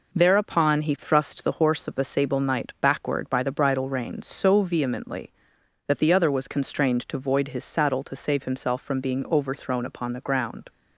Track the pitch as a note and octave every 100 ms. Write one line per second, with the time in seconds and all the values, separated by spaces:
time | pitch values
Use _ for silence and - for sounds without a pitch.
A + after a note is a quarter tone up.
0 | _ - F3 G3+ G#3 F3 D#3 D3+ D3+ C#3
1 | - D3+ D3+ - C#3+ - D#3 D#3 - -
2 | C3+ - C#3+ C#3 C3+ B2+ - - C#3 C#3+
3 | - - - B2+ C3 C#3+ C#3+ C3+ C3+ C3
4 | A#2 - - - F#3+ G#3 F#3 E3+ C3+ A#2
5 | - - - _ _ _ _ _ - C#3+
6 | D#3 F3+ E3 C3+ - C#3+ C#3 - C3+ A#2+
7 | - C#3 C#3 C3+ C#3 B2+ - - D3 C3
8 | - C3+ - C#3+ - C3 C3 B2 - C3+
9 | C3+ B2+ C3+ D3+ C#3 C3+ - B2+ A#2+ -
10 | B2 B2 - C3+ A#2 - - _ _